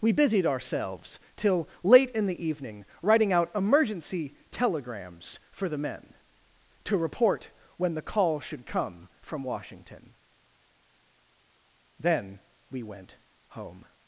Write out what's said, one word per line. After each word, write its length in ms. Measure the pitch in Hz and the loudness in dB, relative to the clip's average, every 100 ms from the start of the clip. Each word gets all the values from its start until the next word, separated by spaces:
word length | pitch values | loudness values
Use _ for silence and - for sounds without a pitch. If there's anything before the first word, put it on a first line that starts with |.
We 100 | 220 | 4
busied 360 | 196 285 202 160 | 4 4 4 2
ourselves 720 | 131 - 143 101 95 - - - | 0 -2 -4 -4 -6 -12 -16 -16
till 340 | - 208 180 156 - | -2 2 2 -2 -4
late 260 | 180 254 262 | 8 8 8
in 160 | 226 | -2
the 200 | 202 180 | -2 -2
evening 400 | 165 135 127 104 - - | -4 -4 -6 -12 -16 -4
writing 280 | 185 220 208 | 4 4 6
out 200 | 180 170 | 4 2
emergency 800 | 208 196 285 240 190 - 185 143 - _ | 0 4 4 2 -2 -6 -6 -6 -10 _
telegrams 880 | - 247 160 123 110 92 85 - - _ | -2 -2 -2 -6 -8 -10 -12 -12 -12 _
for 180 | - 185 | -6 -4
the 80 | 147 | -2
men 380 | 147 107 - - _ _ _ _ _ _ | -4 -6 -14 -20 _ _ _ _ _ _
to 140 | - 196 | -2 -2
report 540 | 160 - 226 147 - - - - | -2 2 2 2 -6 -20 -20 -4
when 180 | 180 | -2
the 80 | 156 | -2
call 360 | - 220 175 151 | -4 0 2 0
should 260 | - 139 | -6 -12
come 440 | 120 202 123 87 87 _ | -4 -4 -4 -8 -20 _
from 220 | - 151 | -10 -8
Washington. 720 | 131 110 107 - - - - - _ _ _ _ _ _ _ _ _ _ _ _ _ _ _ _ _ _ | -4 -6 -8 -18 -18 -20 -20 -20 _ _ _ _ _ _ _ _ _ _ _ _ _ _ _ _ _ _
Then 400 | 160 151 98 95 _ _ _ | 0 0 -2 -14 _ _ _
we 100 | 127 | -10
went 360 | 110 98 92 - _ _ _ | -10 -12 -16 -20 _ _ _
home. 400 | - 98 90 - _ | -14 -14 -14 -20 _